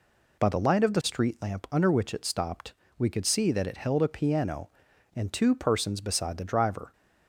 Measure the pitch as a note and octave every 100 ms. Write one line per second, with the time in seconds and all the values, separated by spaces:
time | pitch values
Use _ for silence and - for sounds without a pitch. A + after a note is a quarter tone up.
0 | _ _ _ _ G#2 F#2 A2+ G3 G#3+ G3+
1 | - - A#2+ - G#2 G2 - D3 F#3 C#3
2 | G#2 - - - E2+ E2+ - _ _ _
3 | A#2 A2 G2 - G#3 G2+ F#2 - B2+ D3
4 | D#3 - D3 D3+ G#2+ D2+ - _ _ _
5 | _ - G#2 - A#3+ B3+ - A2 - G2+
6 | G2+ - E2+ E2+ F#2 A2+ A2 F#2+ - _
7 | _ _